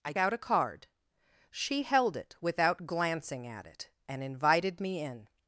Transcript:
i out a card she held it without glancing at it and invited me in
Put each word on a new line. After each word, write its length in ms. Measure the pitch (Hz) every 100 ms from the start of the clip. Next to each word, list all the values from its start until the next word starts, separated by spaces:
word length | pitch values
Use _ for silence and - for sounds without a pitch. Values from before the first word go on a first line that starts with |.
i 100 | 147 160
out 160 | 190
a 60 | 226
card 480 | - 202 120 82 - _ _ _ _ _ _
she 320 | - - 277
held 340 | 277 269 240 135
it 180 | - -
without 460 | 170 170 165 180 165
glancing 600 | 170 170 165 - 131 120
at 200 | 110 87
it 240 | - - _ -
and 140 | 135
invited 580 | 135 131 151 165 190 175
me 200 | 190 180
in 280 | 147 120 104 _